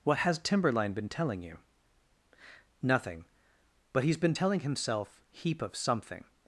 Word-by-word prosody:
What 150 -1 +3
has 175 -2 +3
Timberline 145 - +2
been 105 +1 -5
telling 140 - -2
you?" 80 -2 -14 1.2
"Nothing. 110 -11 +1 0.7
But 130 - +3
he's 160 0 +3
been 170 -3 +3
telling 190 +3 +2
himself 110 -8 -3
heap 165 -1 -3
of - - -5
something." 120 -5 -2
130 Hz, 140 wpm, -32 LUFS, 105-165 Hz, 1.2 s, What